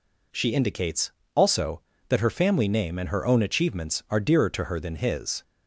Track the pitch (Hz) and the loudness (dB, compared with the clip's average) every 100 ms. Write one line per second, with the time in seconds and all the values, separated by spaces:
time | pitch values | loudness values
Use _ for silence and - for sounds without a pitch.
0 | _ _ _ - - 143 113 - 87 82 | _ _ _ -4 0 2 0 0 -4 -2
1 | - _ _ - 202 - 76 78 _ _ | -6 _ _ 2 2 2 -2 -6 _ _
2 | _ 117 113 - 185 185 101 110 85 87 | _ 0 0 2 2 2 2 0 0 -4
3 | 85 98 113 127 101 - 170 95 80 - | -2 -2 2 2 2 0 -2 -2 -6 -8
4 | _ 107 104 160 101 - 85 85 82 80 | _ -2 2 2 2 -2 -4 -4 -4 -4
5 | 123 73 - - _ _ | -2 -4 -6 -10 _ _